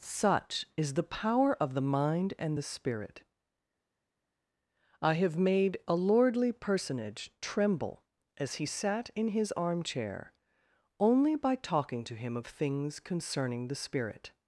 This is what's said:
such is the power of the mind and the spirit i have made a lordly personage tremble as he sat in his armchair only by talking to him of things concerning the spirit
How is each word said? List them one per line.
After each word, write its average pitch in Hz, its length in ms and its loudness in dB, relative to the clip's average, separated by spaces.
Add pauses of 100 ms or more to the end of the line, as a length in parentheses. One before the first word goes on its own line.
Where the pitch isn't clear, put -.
such - 600 0 (100)
is 143 200 -2
the 165 80 2
power 240 580 2
of 135 140 -2
the 135 120 2
mind 156 520 2
and 156 180 -2
the 147 60 -2
spirit - 600 -8 (1800)
i 156 140 4
have 170 240 2
made 190 480 4
a 170 80 2
lordly 240 580 4
personage 127 880 -4
tremble 185 640 0 (360)
as 135 180 -4
he 151 100 -4
sat 214 480 -4
in 220 140 0
his 214 240 0
armchair 165 800 -4 (680)
only 262 380 4
by 269 180 0
talking 143 520 -2
to 120 100 -8
him 120 200 -4
of 117 120 -6
things 143 500 -2
concerning 127 720 -4
the 139 80 -4
spirit - 560 -6 (160)